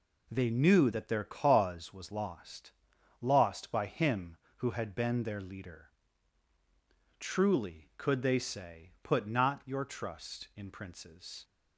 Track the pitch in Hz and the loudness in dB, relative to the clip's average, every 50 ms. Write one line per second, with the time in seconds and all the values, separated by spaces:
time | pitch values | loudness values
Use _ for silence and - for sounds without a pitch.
0 | _ _ _ _ _ _ 113 123 127 117 113 120 139 175 202 185 143 117 101 110 | _ _ _ _ _ _ -2 0 0 0 2 4 6 6 8 8 6 4 2 -2
1 | - - 113 110 101 - - - - 143 135 113 98 90 87 85 - - - 95 | -2 -2 -2 -2 -2 -6 -8 0 4 6 6 6 6 2 -4 -10 -12 -14 -14 -14
2 | 90 - 101 107 107 92 85 82 - - - - _ - _ _ _ _ _ _ | -14 -8 -6 -4 -4 -6 -8 -12 -16 -18 -18 -18 _ -20 _ _ _ _ _ _
3 | _ _ _ _ 120 127 143 139 120 101 92 - - - - 110 104 98 - - | _ _ _ _ 0 4 6 6 6 6 2 -8 -10 -2 -2 -2 -2 -2 -2 0
4 | 165 151 120 98 87 85 82 _ _ _ _ _ - 120 95 117 113 104 92 - | 2 2 2 0 -4 -10 -14 _ _ _ _ _ -4 -2 -2 -2 -6 -4 -2 -2
5 | 117 120 120 123 113 110 104 101 95 92 98 95 98 90 82 78 - _ _ _ | -2 0 0 0 -2 -2 -6 -6 -8 -10 -12 -12 -12 -14 -16 -18 -20 _ _ _
6 | _ _ _ _ _ _ _ _ _ _ _ _ _ _ _ _ _ _ _ _ | _ _ _ _ _ _ _ _ _ _ _ _ _ _ _ _ _ _ _ _
7 | _ _ _ _ - - - - 190 202 190 139 104 90 80 78 - _ _ - | _ _ _ _ -12 -4 0 2 4 4 4 2 0 -4 -8 -12 -20 _ _ -4
8 | - 147 139 127 120 135 131 127 - - - 101 92 85 82 82 82 92 - _ | 0 0 0 2 2 0 0 0 0 -4 -8 -10 -10 -12 -16 -18 -20 -20 -20 _
9 | _ - 151 123 104 104 113 123 127 135 143 - - 131 131 135 135 - - - | _ 0 0 0 0 0 0 2 2 2 0 -4 -10 -6 -6 -6 -6 -6 -8 -8
10 | 117 95 82 80 - - - - - - _ 107 101 95 - - 107 98 82 - | -6 -8 -8 -10 -12 -14 -14 -14 -16 -16 _ -14 -14 -14 -12 -12 -14 -12 -12 -16
11 | - 87 82 92 - - - - - _ _ _ _ _ _ | -18 -18 -20 -18 -16 -16 -16 -16 -18 _ _ _ _ _ _